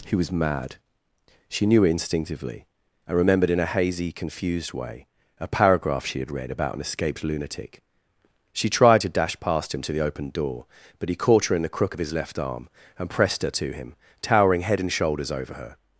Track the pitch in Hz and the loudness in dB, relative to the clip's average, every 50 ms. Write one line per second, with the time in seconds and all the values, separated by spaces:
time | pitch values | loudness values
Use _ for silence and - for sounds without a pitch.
0 | - - 110 92 85 76 92 85 80 76 73 67 64 65 - _ _ _ _ _ | -4 -2 0 0 0 0 0 -2 0 0 -2 -4 -6 -10 -14 _ _ _ _ _
1 | _ _ _ _ _ _ _ _ _ _ - - 104 104 113 113 98 85 82 85 | _ _ _ _ _ _ _ _ _ _ -4 0 2 4 6 6 6 4 2 0
2 | - - - 82 80 82 78 69 69 62 57 53 _ _ _ _ _ _ _ _ | -2 -2 -2 -2 -2 -4 -8 -8 -8 -10 -10 -12 _ _ _ _ _ _ _ _
3 | _ - 87 87 90 98 95 95 90 82 87 87 85 82 - 101 92 92 90 87 | _ -2 0 4 6 6 6 6 4 4 4 0 0 0 0 0 0 0 0 -2
4 | 87 85 - - 90 80 - - - 90 87 85 80 - - 64 62 60 58 64 | -6 -6 -6 -6 -8 -8 -8 -4 -4 -2 -2 -2 -4 -6 -8 -8 -10 -10 -12 -16
5 | - _ _ _ _ _ _ _ 87 - - - 107 95 92 82 - 78 69 67 | -20 _ _ _ _ _ _ _ -8 -6 2 4 6 6 6 4 2 -2 -2 -2
6 | - - - 67 65 67 71 65 65 64 62 - 76 65 50 - - - - - | -4 -6 -6 -6 -6 -6 -6 -8 -6 -8 -4 -4 -4 -4 -4 -6 -8 -8 -6 -4
7 | - 78 69 - - 78 78 73 73 71 - - 53 - - _ _ _ _ _ | -4 -4 -4 -4 -4 -4 -4 -4 -6 -8 -8 -12 -12 -14 -20 _ _ _ _ _
8 | _ _ _ _ _ _ _ _ _ _ _ - - 107 - - 127 117 113 107 | _ _ _ _ _ _ _ _ _ _ _ -2 -2 -2 4 6 8 8 8 6
9 | - 92 - - 80 82 - _ - 92 82 78 76 - - 69 65 - 76 76 | 4 0 0 -2 -2 -2 -4 _ -4 -2 -2 -2 -2 -4 -8 -8 -6 -4 -2 -2
10 | 76 76 - - 73 69 - 82 76 67 64 60 - _ _ - - - _ _ | -2 -2 -2 -6 -10 -6 -4 -4 -4 -4 -6 -8 -14 _ _ -20 -20 -20 _ _
11 | - 85 87 - - - 117 107 - - 98 85 82 80 - - 107 95 - 78 | -6 -6 -4 0 4 6 6 6 6 2 -2 -2 -2 -4 -2 -2 -2 -2 -2 -6
12 | 85 73 80 80 76 - - 87 73 67 62 60 64 - _ _ - _ _ - | -6 -4 -4 -6 -6 -6 -6 -6 -6 -6 -6 -10 -12 -18 _ _ -20 _ _ -10
13 | 90 85 - - 107 92 - - - 73 - - 82 67 - - 64 60 - _ | -10 -6 2 2 2 2 2 -2 -4 -4 -2 -2 -4 -4 -6 -8 -12 -14 -16 _
14 | _ _ _ _ - - 120 107 101 95 92 87 90 104 107 92 92 90 - - | _ _ _ _ 0 2 4 6 6 6 4 2 2 0 0 0 0 -4 -2 0
15 | 90 80 76 71 71 69 73 67 65 - - - 65 - - _ _ _ _ | 0 0 0 -2 -4 -6 -6 -6 -8 -10 -10 -14 -14 -14 -16 _ _ _ _